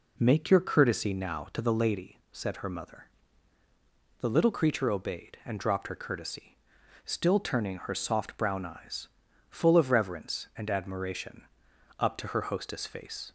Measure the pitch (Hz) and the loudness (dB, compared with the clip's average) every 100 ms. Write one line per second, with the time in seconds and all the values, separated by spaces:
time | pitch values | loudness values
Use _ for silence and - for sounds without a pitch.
0 | _ _ 120 156 - 185 180 - 131 107 | _ _ 4 4 6 4 6 6 6 4
1 | 104 95 92 78 - - 117 113 113 98 | -2 -2 -4 -6 -6 -2 0 2 2 0
2 | 90 - _ - 110 95 98 87 78 - | -6 -18 _ -6 -6 -4 -6 -6 -10 -18
3 | - _ _ _ _ _ _ _ _ _ | -20 _ _ _ _ _ _ _ _ _
4 | _ _ 120 120 220 - 160 - 127 101 | _ _ 0 4 2 2 0 2 0 0
5 | 98 87 - - - 107 113 98 - - | -4 -8 -12 -16 -8 -4 0 0 -2 -10
6 | - 87 - - - _ _ _ _ - | -6 -8 -8 -12 -16 _ _ _ _ -20
7 | - - 170 196 - 123 101 92 - 98 | -12 -2 2 2 0 -2 -2 -4 -6 -6
8 | - 110 - - 104 98 90 78 - - | 0 -2 -2 -2 -2 0 -4 -10 -12 -12
9 | - _ _ _ _ - 165 170 131 120 | -12 _ _ _ _ 2 6 6 6 2
10 | 95 85 - - - - 107 98 92 95 | 2 -6 -8 -12 -10 -8 -2 -2 -2 -6
11 | 92 92 - - - _ _ _ _ - | -4 -6 -10 -14 -20 _ _ _ _ -2
12 | 117 - - 113 - 95 - - - - | -2 -2 -4 -4 -2 -6 -6 -10 -10 -12
13 | - - - | -12 -14 -12